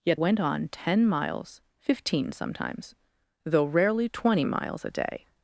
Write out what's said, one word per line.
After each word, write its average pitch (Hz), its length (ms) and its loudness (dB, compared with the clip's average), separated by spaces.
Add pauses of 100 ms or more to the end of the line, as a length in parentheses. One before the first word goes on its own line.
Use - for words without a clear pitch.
Yet 160 160 2
went 185 260 2
on 151 280 0
ten 214 380 2
miles, 147 540 -2 (180)
fifteen - 540 -2
sometimes, - 640 -8 (500)
though 156 200 2
rarely 208 440 2
twenty 208 360 2
miles - 400 -4
a - 60 -4
day. - 360 -6 (180)